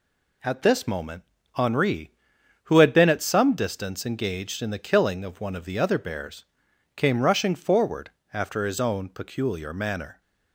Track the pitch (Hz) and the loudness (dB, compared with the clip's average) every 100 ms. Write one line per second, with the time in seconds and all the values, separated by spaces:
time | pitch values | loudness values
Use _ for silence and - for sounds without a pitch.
0 | _ _ _ _ 127 127 202 254 - 95 | _ _ _ _ -8 0 2 2 -2 -6
1 | 80 85 _ _ _ - 123 120 196 87 | -6 -12 _ _ _ -2 0 0 -2 -4
2 | 78 _ _ _ _ _ - 160 151 165 | -10 _ _ _ _ _ 4 6 8 8
3 | 170 151 - 185 269 190 98 - 98 95 | 4 4 2 2 4 2 -4 -4 -8 -6
4 | 120 113 104 92 98 - 113 104 - 208 | -6 -4 -4 -4 -8 -8 -6 -6 2 2
5 | 135 92 98 - 98 92 87 95 185 180 | 2 -2 -10 -10 -8 -8 -6 -2 0 -2
6 | 87 76 69 - _ _ _ _ _ - | -4 -10 -10 -16 _ _ _ _ _ 0
7 | 143 120 139 196 196 175 - 202 196 73 | 2 4 2 2 0 -2 2 2 2 -6
8 | - _ _ 107 98 110 101 95 123 98 | -12 _ _ -6 -4 -2 -2 0 -2 -2
9 | 95 - 92 - 131 85 76 87 107 95 | -6 -12 -10 -4 -4 -4 -8 -4 -4 -4
10 | 71 - _ _ _ | -8 -16 _ _ _